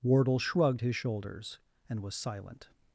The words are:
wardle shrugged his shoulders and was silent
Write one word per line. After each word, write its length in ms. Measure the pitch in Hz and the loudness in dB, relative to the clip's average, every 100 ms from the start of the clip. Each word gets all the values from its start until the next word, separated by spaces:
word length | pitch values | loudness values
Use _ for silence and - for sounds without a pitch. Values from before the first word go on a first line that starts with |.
wardle 360 | 123 135 131 131 | 6 4 6 2
shrugged 420 | - 180 151 123 | 2 4 4 2
his 160 | 120 | -2
shoulders 640 | 117 127 107 101 98 113 - _ _ _ | -2 -4 -4 -6 -12 -14 -18 _ _ _
and 120 | 110 | -6
was 140 | 98 - | -6 -6
silent 540 | 127 104 95 - - _ _ | -8 -8 -12 -18 -20 _ _